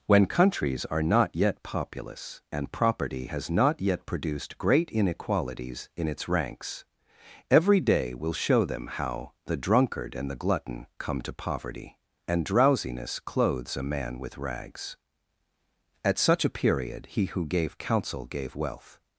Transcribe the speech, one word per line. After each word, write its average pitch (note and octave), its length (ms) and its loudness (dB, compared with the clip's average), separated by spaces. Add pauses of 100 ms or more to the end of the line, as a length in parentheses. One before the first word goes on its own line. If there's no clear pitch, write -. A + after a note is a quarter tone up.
When G2+ 180 8
countries D#2+ 600 2
are D#2+ 180 0
not F#2+ 340 4
yet F#2+ 260 2
populous, - 800 -8 (100)
and D2 200 -4
property C2+ 560 -2
has D2 240 -6
not A#2 320 2
yet F#2 240 0
produced D2+ 540 -4
great C#3+ 320 2
inequalities D2+ 1040 -2
in E2 100 0
its D2+ 220 -4
ranks, D2+ 560 -2 (640)
every F3 320 6
day D#2 320 2
will D2+ 200 -2
show A#2+ 320 2
them A#1+ 220 -6
how B1+ 460 -6 (120)
"the E2 120 -2
drunkard E2+ 580 0
and C2+ 140 -4
the C2+ 60 -4
glutton B1+ 500 -2 (140)
come C#2 240 -2
to C#2+ 100 -6
poverty, B1+ 680 -8 (280)
and E2+ 180 0
drowsiness F#2+ 760 2
clothes D#2+ 580 -2
a C2+ 60 -4
man C2+ 360 -4
with B1+ 180 -8
rags." A#1+ 600 -8 (1040)
At G2 160 0
such - 240 2
a - 120 0
period B1 520 0
he G2 200 -2
who F2 180 -2
gave D#2+ 320 0
counsel F2 480 -2
gave C2+ 280 -6
wealth. C#2+ 460 -6 (200)